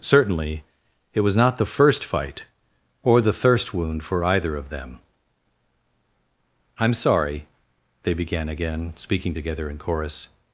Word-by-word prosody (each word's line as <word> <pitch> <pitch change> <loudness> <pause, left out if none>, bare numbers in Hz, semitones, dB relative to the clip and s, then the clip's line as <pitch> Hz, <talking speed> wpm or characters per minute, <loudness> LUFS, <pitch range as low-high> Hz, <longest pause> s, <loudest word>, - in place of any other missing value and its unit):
Certainly 80 - +3 0.5
it 105 - +2
was 100 0 +2
not 125 +2 +5
the - - +1
first 145 0 +4
fight - - -5 0.6
or 120 -1 +6
the 110 -2 +2
thirst 125 -3 +3
wound 80 -3 -4
for 85 +2 -2
either 90 -4 +1
of 70 -1 -9
them. 65 -5 -11 1.8
"I'm 115 +2 +3
sorry," 75 -10 +1 0.6
they 90 - 0
began 85 -2 -4
again, 80 +1 -5
speaking 90 -1 -3
together 80 -1 -6
in 75 - -10
chorus. 80 -2 -4
85 Hz, 135 wpm, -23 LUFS, 80-105 Hz, 1.8 s, or